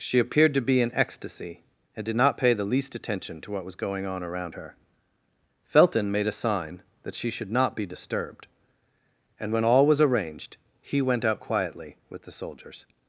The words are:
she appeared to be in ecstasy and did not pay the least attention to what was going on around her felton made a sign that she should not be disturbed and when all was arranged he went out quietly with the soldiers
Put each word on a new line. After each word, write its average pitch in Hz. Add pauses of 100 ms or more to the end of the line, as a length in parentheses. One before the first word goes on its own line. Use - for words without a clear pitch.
she -
appeared 143
to 135
be 127
in 120
ecstasy - (340)
and 110
did 110
not 127
pay 123
the 101
least 131
attention 95
to 101
what 98
was 92
going 98
on 95
around 87
her 80 (880)
felton 117
made 101
a 104
sign 90 (200)
that 104
she -
should 101
not 127
be 107
disturbed 90 (920)
and 107
when 113
all 131
was 147
arranged 98 (260)
he 143
went 123
out 110
quietly 85 (100)
with -
the 87
soldiers 73 (240)